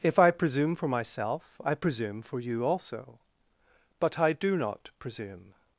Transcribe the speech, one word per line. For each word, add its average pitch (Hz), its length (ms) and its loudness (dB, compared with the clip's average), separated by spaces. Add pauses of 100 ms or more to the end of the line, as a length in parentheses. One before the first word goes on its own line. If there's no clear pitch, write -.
If 160 160 4
I 175 140 10
presume 156 440 0
for 160 120 -4
myself, 120 560 -4 (200)
I 143 120 0
presume 110 480 -4
for 127 160 -8
you 120 260 -4
also. 120 540 -4 (800)
But 165 180 0
I 160 160 4
do 190 240 0
not 113 420 -4
presume. 95 580 -12 (240)